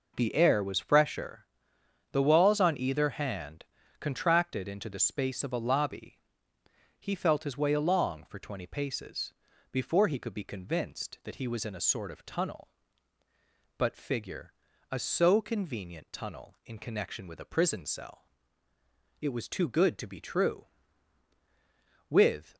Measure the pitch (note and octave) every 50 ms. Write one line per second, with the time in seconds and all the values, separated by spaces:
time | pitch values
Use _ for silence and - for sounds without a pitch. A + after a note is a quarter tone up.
0 | _ _ _ - A#2+ A2 - C#3 E3+ D#3+ B2 G#2 G2+ G2 G2 - - - D3 D3+
1 | D3+ - - - - - - - _ _ _ _ _ _ _ _ _ _ _ _
2 | _ _ - C3+ C#3 C#3+ D3+ E3 F3+ G3+ G#3+ G3+ G3 E3+ D3+ - B2+ C3 C3+ D3
3 | D3+ D3 - - D3 C3 G#2+ F2+ D#2 C#2+ D#2 E2 - _ _ _ _ _ _ _
4 | - D3+ C3 - - F3 E3 E3+ F3 _ - G#2 F#2 G2 G2+ G2+ - A2 G2+ G2+
5 | - - - - C3+ C3+ B2+ - - B2+ B2 A#2+ A2+ A#2+ C3 C#3+ D3 C#3 - -
6 | - - _ _ _ _ _ _ _ _ _ _ _ _ _ _ _ _ _ _
7 | - G3 G3+ - - E3+ D3+ D3 - D3 B2 C3+ D3 C#3+ D3 D3 D3+ E3 F#3 F#3
8 | C#3 F#2+ D#2+ D2+ D#2 _ - G2+ - - G#2 F#2+ F2+ - - C#3+ C#3+ C#3 - -
9 | - - - - - - _ _ _ _ _ _ _ _ - C3 B2 - E3 F#3
10 | G#3+ F3 D3 A#2+ - A2+ F#2+ G#2 G2 - G#2 F#2+ F2+ A2 D#3 F3 B2 D#2 C#2 -
11 | - - - _ _ A2 - - C3 A#2+ A#2+ A2+ - G#2+ F#2+ F2 - - - B2
12 | G#2 F#2 - - - - - E3+ F#3+ D3 - - - _ _ _ _ _ _ _
13 | _ _ _ _ _ _ _ _ _ _ _ _ _ _ _ _ B2+ A#2+ - -
14 | - - C3 A#2 G#2+ F#2+ D#2+ C2+ - - _ _ _ _ _ _ _ _ C3 C3
15 | - - - - E3+ F3 G3 A3 G#3+ - A#3 G#3 F#3+ D#3 C3 G#2+ F#2 F2 F2 D#2+
16 | - _ - - A2+ G#2+ F2 C#2+ - - - _ _ - A#2 G#2+ - A#2+ A2 G#2+
17 | G2 - - - G2 F2 E2 - D2 _ - D#3+ F3 E3 - F#2+ D2+ - - -
18 | - - - _ _ _ _ _ _ _ _ _ _ _ _ _ _ _ _ _
19 | _ _ _ _ - D3 A#2+ A#2+ - - - - F3+ C3 - D#3 F#3 F3 G#2+ -
20 | - G2 F#2+ F2 - - - F3 G3 D3 - - - _ _ _ _ _ _ _
21 | _ _ _ _ _ _ _ _ _ _ _ _ _ _ _ _ _ _ _ _
22 | _ _ C#3+ F3+ G#3 C3+ E2+ D#2 - - -